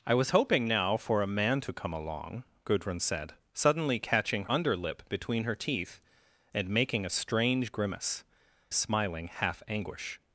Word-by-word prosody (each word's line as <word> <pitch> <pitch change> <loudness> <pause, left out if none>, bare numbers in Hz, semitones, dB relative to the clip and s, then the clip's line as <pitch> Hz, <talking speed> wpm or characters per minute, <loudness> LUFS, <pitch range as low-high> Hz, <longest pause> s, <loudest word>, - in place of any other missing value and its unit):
"I 115 - +3
was 130 +1 +3
hoping 185 - +5
now 110 -1 +3
for 110 -1 +1
a 100 - 0
man 105 +7 +2
to - - -7
come 85 - -6
along," 80 +9 -7 0.2
Gudrun 100 -3 0
said, - - -1 0.2
suddenly 150 -5 +3
catching 105 -2 +1
underlip 125 - 0
between 115 -1 -2
her 115 -2 -1
teeth, - - -3 0.5
and 100 -3 -1
making 115 -1 +2
a - - -5
strange 120 +3 +2
grimace, 105 -4 -2 0.4
smiling, 95 -6 0
half - - -2
anguish. 105 -3 -6
110 Hz, 150 wpm, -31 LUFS, 100-120 Hz, 0.5 s, hoping